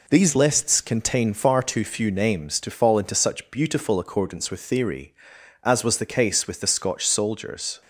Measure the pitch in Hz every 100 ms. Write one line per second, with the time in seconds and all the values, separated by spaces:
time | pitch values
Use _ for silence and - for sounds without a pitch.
0 | _ 151 190 160 147 - - - - 113
1 | - 131 113 104 135 131 127 120 104 -
2 | 110 95 110 95 76 - - - 117 107
3 | 98 - 151 - - 123 151 147 - 98
4 | - 104 95 85 - 92 - 127 113 67
5 | 67 _ - - - _ 120 123 113 -
6 | 113 - 110 - - 90 98 - 95 -
7 | - - 104 107 - - - -